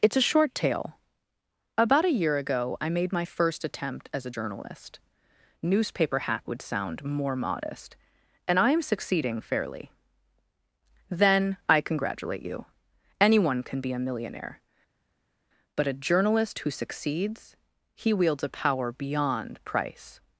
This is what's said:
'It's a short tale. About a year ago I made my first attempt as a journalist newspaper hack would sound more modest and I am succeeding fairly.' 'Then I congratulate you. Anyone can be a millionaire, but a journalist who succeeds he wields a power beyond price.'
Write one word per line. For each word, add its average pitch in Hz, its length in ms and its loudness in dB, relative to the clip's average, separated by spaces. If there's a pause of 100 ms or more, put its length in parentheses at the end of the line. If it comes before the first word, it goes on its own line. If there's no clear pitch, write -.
'It's 214 140 4
a 262 40 4
short 311 340 2
tale. - 420 -2 (800)
About 262 280 4
a 302 140 2
year 151 180 2
ago 131 440 -2
I 160 80 -2
made 175 240 0
my 175 100 0
first 165 400 0
attempt 139 500 -6
as 135 120 -6
a 127 60 -6
journalist - 720 -8 (640)
newspaper 180 580 0
hack - 300 -4
would 117 140 -8
sound 101 420 -6
more 143 320 -2
modest - 640 -6 (500)
and 180 120 4
I 247 140 4
am 320 100 2
succeeding 127 580 0
fairly.' 71 500 -4 (1200)
'Then 196 480 4 (100)
I 156 140 6
congratulate - 680 -4
you. - 200 -8 (560)
Anyone 190 420 4
can - 160 -4
be 127 140 -4
a 123 60 -4
millionaire, 123 600 -6 (1120)
but 143 120 0
a 135 80 -2
journalist 208 640 2
who 147 120 -2
succeeds - 880 -6 (380)
he - 180 0
wields 170 300 2
a 139 80 -2
power 131 420 0
beyond 139 720 -2
price.' - 560 -6 (180)